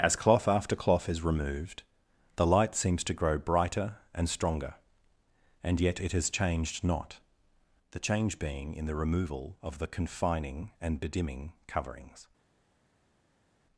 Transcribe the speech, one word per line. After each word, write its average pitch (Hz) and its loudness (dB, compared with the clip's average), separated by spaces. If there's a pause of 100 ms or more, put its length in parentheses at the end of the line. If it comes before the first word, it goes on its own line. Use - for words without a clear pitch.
As 85 4
cloth - 6
after 101 2
cloth - 2
is 82 -2
removed, 78 -2 (520)
the 87 4
light 101 6
seems 90 0
to 92 -2
grow 80 2
brighter 87 0 (180)
and 87 0
stronger, 78 -2 (880)
and 85 0
yet 87 2
it 92 -2
has 90 0
changed 82 -2
not, 87 -2 (720)
the - -10
change 107 0
being 71 -6
in 78 -4
the 78 -2
removal 78 -2
of 78 -8
the 82 -4
confining 82 -4 (100)
and 82 -2
bedimming 76 -6 (140)
coverings. 65 -8 (1500)